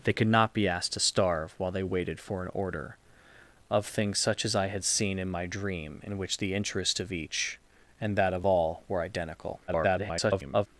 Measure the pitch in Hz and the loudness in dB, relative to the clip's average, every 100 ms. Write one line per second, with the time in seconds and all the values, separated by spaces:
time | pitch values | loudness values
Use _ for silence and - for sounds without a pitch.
0 | - - 110 113 110 113 98 87 - - | 0 2 6 6 6 4 2 2 -2 0
1 | - - 92 82 80 - 92 95 95 92 | 2 4 4 2 -2 -4 -4 -2 -2 0
2 | 87 80 - 95 90 - 95 80 65 - | -2 -6 -6 -6 -4 -4 -4 -4 -10 -14
3 | - - - - - _ _ 104 104 - | -20 -20 -20 -20 -20 _ _ 0 0 -2
4 | 104 98 - 104 110 104 95 98 - - | 0 0 0 0 0 0 0 -2 0 0
5 | 104 95 92 87 90 98 101 90 76 73 | 0 -2 -4 -4 -6 -4 -4 -4 -8 -10
6 | - 101 92 - 98 98 101 101 90 - | -8 -6 -4 -2 0 0 -2 -2 -2 -2
7 | 92 87 76 - - - _ _ _ _ | -4 -6 -4 -4 -4 -6 _ _ _ _
8 | 107 104 95 92 98 92 80 82 - 95 | -2 2 2 2 4 4 4 -2 -4 -4
9 | 82 90 82 78 - - - 82 95 92 | -2 -4 -6 -6 -10 -10 -2 2 2 2
10 | 101 82 113 98 71 104 104 | 0 0 2 0 0 -2 0